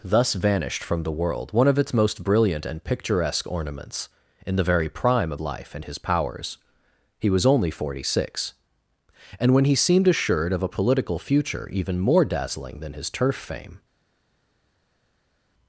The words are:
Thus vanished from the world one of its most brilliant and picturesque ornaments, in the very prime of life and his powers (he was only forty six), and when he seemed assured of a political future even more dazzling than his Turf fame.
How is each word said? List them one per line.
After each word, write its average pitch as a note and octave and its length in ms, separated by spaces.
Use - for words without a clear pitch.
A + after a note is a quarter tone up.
Thus G#2+ 300
vanished F#2+ 500
from E2+ 200
the D#2+ 80
world D2+ 420
one B2 140
of C3+ 100
its C#3 160
most G#2+ 300
brilliant G2 420
and D#2 180
picturesque F#2 680
ornaments, D2+ 600
in F#2+ 80
the F#2+ 80
very E2+ 260
prime A#2+ 420
of C#2+ 100
life D2+ 340
and D#2 100
his C#2+ 140
powers D#2+ 600
(he G#2 120
was F#2+ 180
only A2 240
forty C#2 320
six), - 500
and B2 160
when C3+ 80
he C#3+ 100
seemed F3+ 320
assured F2+ 460
of F2+ 100
a F#2 60
political G2+ 500
future C#3+ 540
even F2+ 260
more C3+ 260
dazzling C2+ 540
than D2+ 160
his C#2+ 160
Turf C3 240
fame. - 460